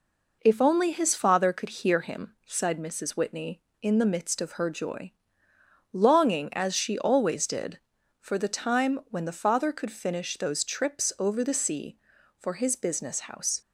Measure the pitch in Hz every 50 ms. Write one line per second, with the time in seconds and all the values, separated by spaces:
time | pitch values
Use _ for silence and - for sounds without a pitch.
0 | _ _ _ _ _ _ _ _ _ 220 220 220 254 285 330 349 359 349 311 -
1 | 330 - - - - 196 185 180 185 185 180 - - - - - - 185 175 165
2 | - - - - - - _ _ _ - - - 196 175 165 156 160 160 - -
3 | 160 147 - 175 160 - - 160 160 165 170 _ _ _ _ _ - 208 214 220
4 | 233 208 180 175 - - - - 175 160 - - 170 170 160 - 160 - - -
5 | - 185 _ _ _ _ _ _ _ _ _ _ _ _ _ _ _ _ - 185
6 | 202 247 302 330 320 240 175 147 147 - - - 185 190 180 - - - 208 -
7 | - - 254 277 233 165 - 151 - - - - - - - - _ _ _ _
8 | _ _ _ _ _ - 196 196 214 202 - - - 240 240 254 262 269 277 269
9 | - _ - 190 165 165 165 - - 208 226 254 208 202 196 - - 220 - -
10 | - 185 175 175 180 - - - 185 151 147 - - - - - 269 285 277 -
11 | - - - - 190 202 208 233 247 277 277 - - - 151 139 - - - _
12 | _ _ _ _ _ _ _ _ - 180 180 185 247 262 247 - - 175 160 -
13 | - 123 - - - - - - - - - - _ _